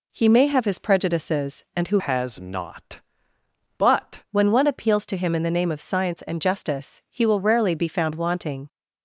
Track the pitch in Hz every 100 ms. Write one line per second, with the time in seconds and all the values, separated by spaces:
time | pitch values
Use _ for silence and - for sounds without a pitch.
0 | _ - 220 226 285 277 220 185 - 190
1 | 175 165 - 151 139 - _ - 175 202
2 | - 127 127 - 92 95 85 - _ -
3 | _ _ _ _ _ _ _ _ 208 247
4 | _ - _ 202 202 233 294 277 220 208
5 | - 180 175 165 165 175 180 151 - 190
6 | 190 - - 165 185 196 - 139 - -
7 | _ - 226 202 202 233 208 160 165 -
8 | 160 156 170 180 151 135 143 _ _ _